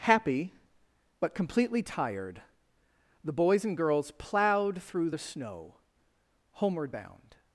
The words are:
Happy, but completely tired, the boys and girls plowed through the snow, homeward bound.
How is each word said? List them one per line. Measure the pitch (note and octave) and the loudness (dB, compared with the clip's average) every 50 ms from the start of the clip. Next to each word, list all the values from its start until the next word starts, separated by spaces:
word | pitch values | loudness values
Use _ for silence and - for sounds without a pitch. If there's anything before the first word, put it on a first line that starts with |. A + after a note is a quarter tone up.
Happy, | - - A3 A3 - D#3 C3 C3 E3+ F#3 - - _ _ _ _ _ _ _ _ _ _ _ _ | 6 6 4 4 4 0 0 0 -2 -6 -10 -20 _ _ _ _ _ _ _ _ _ _ _ _
but | F3 D#3+ - | -4 -2 0
completely | - F3+ C#3 - A#3 B3 A#3+ A#3 A#3+ - | -2 -4 0 2 2 2 2 0 -2 -2
tired, | - - - C#3+ A#2+ G2+ G2 F#2+ F#2 F2+ - - _ _ _ _ _ _ _ _ _ _ _ _ _ _ _ - | -2 -4 -4 -4 -2 -4 -6 -8 -8 -12 -14 -20 _ _ _ _ _ _ _ _ _ _ _ _ _ _ _ -8
the | D3+ | -4
boys | C#3+ C#3+ E3+ F3 G3 G3+ G#3 | 0 2 4 6 6 4 2
and | A3 F#3 | 0 0
girls | D3+ E3 D#3 D3 D3 D3 - | 0 2 4 4 2 0 -2
plowed | - _ - - - G3+ G#3 G#3 G3+ G3+ G3+ G3+ F#3+ F3+ | -12 _ -10 -2 2 2 4 4 4 2 0 -2 -4 -6
through | - - - F3+ E3 E3 | -12 -6 -4 -2 -2 -2
the | D#3+ D3+ | -4 -6
snow, | - - - D3 B2+ G#2+ F#2+ E2+ D#2+ E2+ - _ _ _ _ _ _ _ _ _ _ _ _ _ _ _ | -8 -10 -10 -10 -10 -10 -10 -12 -14 -16 -20 _ _ _ _ _ _ _ _ _ _ _ _ _ _ _
homeward | _ - G#3 G3+ F3+ D#3+ D3 C3 | _ -2 -2 -2 0 -2 -6 -6
bound. | A#2+ A2 F#2+ F#2 F2+ F2+ _ _ - _ _ _ | -8 -10 -12 -14 -20 -20 _ _ -20 _ _ _